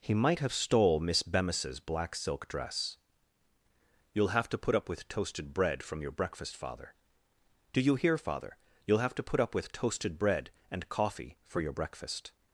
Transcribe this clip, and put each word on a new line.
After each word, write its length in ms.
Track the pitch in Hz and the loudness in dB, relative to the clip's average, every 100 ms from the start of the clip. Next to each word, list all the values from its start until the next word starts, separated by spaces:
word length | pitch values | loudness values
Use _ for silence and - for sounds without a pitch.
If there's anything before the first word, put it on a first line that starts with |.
He 140 | - | 2
might 240 | 107 135 170 | 4 4 2
have 120 | 139 | 0
stole 480 | - - 120 98 78 | -2 4 6 8 6
Miss 220 | 82 82 | 2 0
Bemis's 580 | - 92 92 - 69 71 | 2 2 2 -2 -4 -8
black 360 | - 80 82 | -4 -4 -4
silk 320 | - - 71 - | -4 -4 -6 -6
dress. 500 | 69 64 - - - _ _ _ _ _ _ _ _ _ _ _ | -6 -4 -6 -6 -10 _ _ _ _ _ _ _ _ _ _ _
You'll 160 | 104 101 | 2 2
have 200 | 113 - | 2 0
to 80 | - | -4
put 180 | - | 2
up 140 | 107 - | 0 0
with 180 | 85 - | -8 -6
toasted 460 | - 95 - 73 | -4 -4 -6 -6
bread 300 | 71 90 67 | 0 0 0
from 180 | - 78 | -6 -6
your 100 | 71 | -6
breakfast, 460 | 73 90 - - - | -4 -4 -4 -12 -8
father. 380 | 65 62 64 _ _ _ _ _ _ _ _ | -10 -10 -16 _ _ _ _ _ _ _ _
Do 100 | 131 | 2
you 140 | 131 | 2
hear, 220 | 135 170 160 | 4 2 2
father? 400 | - 69 - - _ _ | -2 -4 -6 -16 _ _
You'll 120 | - 107 | 2 2
have 180 | 123 | 2
to 80 | - | -2
put 160 | - 143 | -2 0
up 140 | 120 | 2
with 180 | 95 - | 0 -4
toasted 460 | - 123 - 104 80 | -2 -2 0 -4 2
bread 320 | 101 82 67 _ _ | 2 2 -2 _ _
and 180 | 92 - | -8 -4
coffee 480 | - 107 - 62 - | 0 0 -2 -14 -16
for 160 | _ 90 | _ -2
your 100 | 76 | -2
breakfast." 640 | 69 78 - - - - _ _ | -2 -6 -6 -10 -10 -10 _ _